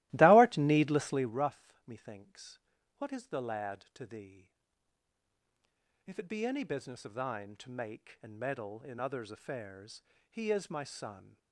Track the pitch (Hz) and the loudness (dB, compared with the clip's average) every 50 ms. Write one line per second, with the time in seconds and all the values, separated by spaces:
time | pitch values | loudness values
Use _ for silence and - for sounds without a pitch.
0 | _ _ - 123 156 165 202 226 240 233 - 160 143 147 151 151 151 135 147 143 | _ _ 6 8 10 12 12 12 12 10 6 2 4 4 6 4 4 4 2 -2
1 | - - - 139 131 117 110 131 147 139 - - - - _ _ _ - 117 104 | 0 0 -2 -2 -2 -2 -2 -2 -2 -2 -4 -8 -20 -20 _ _ _ -18 -18 -16
2 | _ - 107 98 101 98 _ - - - - _ _ _ _ _ _ _ _ _ | _ -16 -16 -16 -20 -20 _ -20 -20 -20 -20 _ _ _ _ _ _ _ _ _
3 | 285 277 277 247 - _ 160 139 123 117 110 107 104 101 98 98 - - _ - | -10 -10 -10 -12 -10 _ -8 -6 -4 -4 -4 -4 -4 -6 -8 -10 -14 -20 _ -16
4 | 135 95 113 110 101 98 95 95 92 _ _ _ _ _ _ _ _ _ _ _ | -14 -14 -12 -16 -16 -16 -20 -20 -20 _ _ _ _ _ _ _ _ _ _ _
5 | _ _ _ _ _ _ _ _ _ _ _ _ _ _ _ _ _ _ _ _ | _ _ _ _ _ _ _ _ _ _ _ _ _ _ _ _ _ _ _ _
6 | _ - 190 - 208 165 214 214 220 247 262 294 254 160 147 135 - 143 123 - | _ -12 -12 -12 -10 -8 -6 -4 -4 -4 -4 -6 -4 -4 -6 -6 -6 -10 -14 -12
7 | - 113 101 123 131 135 117 104 101 101 104 - - 127 123 123 120 107 110 - | -14 -12 -8 -6 -4 -4 -4 -6 -8 -12 -14 -16 -16 -12 -8 -8 -8 -8 -10 -16
8 | _ - - _ - 110 107 107 123 135 139 127 107 101 104 113 139 143 123 117 | _ -20 -20 _ -18 -18 -10 -6 -6 -6 -4 -6 -8 -10 -12 -12 -14 -14 -8 -6
9 | 123 139 139 127 113 101 107 - - - 143 123 107 98 95 95 101 113 - - | -6 -6 -6 -8 -8 -10 -12 -12 -10 -10 -10 -8 -10 -12 -14 -16 -16 -18 -18 -20
10 | _ _ _ _ _ _ _ 233 226 214 214 202 - - 165 147 143 - - - | _ _ _ _ _ _ _ -8 -4 -2 -2 -4 -4 -6 -8 -8 -8 -10 -12 -12
11 | 139 113 101 95 98 101 107 _ _ _ | -12 -12 -12 -14 -20 -20 -20 _ _ _